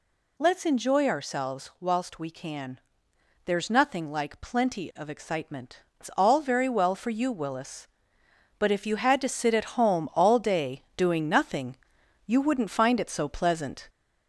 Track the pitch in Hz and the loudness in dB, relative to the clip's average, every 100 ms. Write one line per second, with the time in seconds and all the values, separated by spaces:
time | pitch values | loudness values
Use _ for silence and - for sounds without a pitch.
0 | _ _ _ _ 320 370 339 254 233 277 | _ _ _ _ 0 2 0 0 2 2
1 | 269 156 - 147 131 135 - _ 180 180 | 2 -2 -4 -4 -4 -6 -12 _ -2 -2
2 | 180 - 165 - 165 147 131 131 _ _ | -2 -10 -12 -10 -10 -8 -8 -10 _ _
3 | _ _ _ _ - 175 - 233 285 185 | _ _ _ _ -2 -2 2 2 2 -2
4 | 156 151 147 - - 240 254 226 151 - | -6 -6 -6 -10 -6 -2 -2 -2 -10 -10
5 | 151 143 - 160 - 143 123 - _ _ | -12 -12 -6 -8 -6 -12 -12 -20 _ _
6 | - - 202 294 269 247 262 226 180 190 | -10 2 4 4 2 -2 0 2 2 0
7 | 240 220 262 196 139 131 135 - - _ | -6 -2 -4 -2 -6 -6 -12 -16 -20 _
8 | _ _ _ _ _ _ 208 202 220 214 | _ _ _ _ _ _ 0 0 0 0
9 | 247 277 269 - 233 220 - - 226 175 | 2 2 0 0 2 2 0 2 2 2
10 | 151 - 190 240 208 180 135 135 _ - | 0 4 6 6 2 0 -2 -8 _ 0
11 | 180 165 151 220 302 156 127 123 _ _ | 2 2 2 2 2 -6 -8 -12 _ _
12 | _ _ - 247 285 269 196 - 226 240 | _ _ 0 2 2 0 -2 2 4 2
13 | 180 - 147 - 175 165 135 - - _ | -2 -4 -4 0 0 0 -4 -10 -18 _
14 | _ _ | _ _